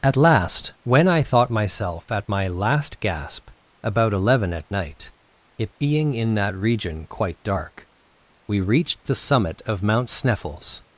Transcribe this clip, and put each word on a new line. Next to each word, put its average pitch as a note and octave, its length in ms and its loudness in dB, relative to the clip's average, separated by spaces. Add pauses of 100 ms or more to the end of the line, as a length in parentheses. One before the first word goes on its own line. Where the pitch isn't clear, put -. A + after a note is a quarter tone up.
At C#3 140 2
last, C3+ 560 2 (100)
when C3+ 240 4
I E3+ 140 2
thought A#2+ 300 2
myself G2+ 600 -2
at G#2 160 -4
my G2 200 -2
last G#2 520 -2
gasp, D#2+ 520 -6 (320)
about A2 300 0
eleven G2+ 380 2
at E2 200 -8
night, F2 400 -8 (480)
it - 180 -6
being D3 380 0
in A2+ 180 0
that G2+ 220 0
region F#2+ 500 -2
quite F2+ 380 -6
dark, F2+ 440 -6 (600)
we G2+ 140 0
reached A#2 460 0
the C3+ 100 0
summit G2+ 500 0
of F#2 160 -2
Mount A2+ 260 2
Sneffels! - 760 -2 (140)